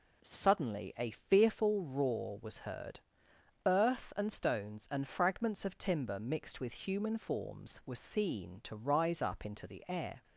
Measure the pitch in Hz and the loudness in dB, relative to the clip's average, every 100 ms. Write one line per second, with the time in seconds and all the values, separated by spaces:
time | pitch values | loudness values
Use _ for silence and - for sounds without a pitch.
0 | _ _ - - 190 202 127 101 95 - | _ _ 2 4 6 4 0 -4 -6 -4
1 | 120 - _ 196 220 - 214 208 160 131 | -4 -4 _ 6 6 4 0 0 -2 0
2 | 135 110 104 101 110 - 107 98 - - | 0 0 -4 -6 -2 -2 -2 -8 -10 -12
3 | _ _ _ _ _ _ 190 185 233 262 | _ _ _ _ _ _ 2 4 4 0
4 | - - 208 - 165 117 104 107 - 139 | -6 -4 2 2 2 -2 -4 -4 -2 -2
5 | 139 - 175 185 226 202 196 - - 160 | -4 0 0 2 -2 0 -4 -2 -2 0
6 | 113 98 113 156 - - 123 - - 196 | -2 -4 -2 -4 -2 -4 -4 -6 -4 -4
7 | 214 220 - 120 101 101 104 - - 120 | -2 -4 -4 -4 -4 -6 0 0 0 2
8 | - 214 202 113 90 92 - 107 123 151 | 4 4 0 -2 -6 -12 -10 -6 0 2
9 | 165 170 107 - 104 104 107 101 - 180 | 2 0 0 -4 -8 -8 -10 -12 -8 -6
10 | 127 - _ | -6 -10 _